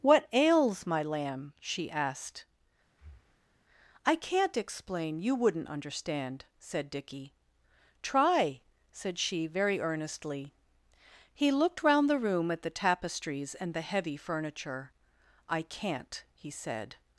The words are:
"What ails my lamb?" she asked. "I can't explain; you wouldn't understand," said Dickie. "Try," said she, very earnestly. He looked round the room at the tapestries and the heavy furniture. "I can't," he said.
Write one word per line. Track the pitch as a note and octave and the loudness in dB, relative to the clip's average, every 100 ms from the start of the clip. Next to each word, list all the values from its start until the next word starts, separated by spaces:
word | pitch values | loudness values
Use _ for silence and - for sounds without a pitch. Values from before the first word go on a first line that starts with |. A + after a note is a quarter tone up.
"What | C4 D4+ - | 8 6 6
ails | A#3+ D#4 E4 C4 F#3+ F3 | 4 6 6 4 0 0
my | D#3+ | 0
lamb?" | D#3 D3+ C#3 C3 C#3+ _ | 0 -2 -2 -6 -10 _
she | - - D#3+ | -8 -6 -4
asked. | D3+ C#3 C3 - - - _ _ _ _ _ - - _ _ _ _ _ _ _ _ | -2 -2 -4 -12 -14 -20 _ _ _ _ _ -20 -20 _ _ _ _ _ _ _ _
"I | - | 0
can't | E4 - F#4 F#4+ | 0 0 2 2
explain; | B3+ - - - F3+ D#3+ D#3 | 0 -6 -12 -8 -4 -4 -4
you | G#3+ | -2
wouldn't | C4 A#3 D#3+ - | 2 2 2 -6
understand," | D3 C#3+ - - D3 C3 C3+ - _ | -8 -8 -10 -6 -4 -6 -10 -16 _
said | - D#3+ C#3+ | -8 -6 -4
Dickie. | C#3 - C#3 C3+ _ _ _ _ _ _ _ | -8 -10 -14 -14 _ _ _ _ _ _ _
"Try," | - C4+ D#4 F4 E3 C3 _ _ _ | 0 4 4 4 2 -2 _ _ _
said | - G3 F3 | -8 -6 -4
she, | - E3+ D#3+ | -4 -2 -2
very | E3+ G3+ G3 | 0 0 2
earnestly. | D#3+ D#3+ D#3 - D#3 C#3+ C#3+ _ _ _ _ _ - - _ | 0 -2 -6 -8 -8 -8 -8 _ _ _ _ _ -20 -20 _
He | - C#4+ | 0 2
looked | C#4 F4 - | 4 2 4
round | D4+ D4 C#4+ | 4 6 4
the | C#4+ | 2
room | A3 F3+ E3+ | 2 2 0
at | E3 | -2
the | E3 | -6
tapestries | - F#3+ F3+ F3 - - C#3+ C#3 | 0 2 2 -2 -6 -6 -6 -8
and | - F3+ | -8 -6
the | D#3+ | -6
heavy | D#3 G3+ E3 | -2 -4 -2
furniture. | D3 - D#3+ D#3 - D3 C3 C3+ _ _ _ _ _ - | -8 -6 -4 -4 -8 -8 -8 -10 _ _ _ _ _ -4
"I | E3 | -4
can't," | D#3+ - G#3 C3+ - - - | -4 -6 -4 -4 -8 -14 -16
he | _ D3+ | _ -14
said. | - D#3+ A2 G#2+ - _ | -10 -8 -8 -8 -16 _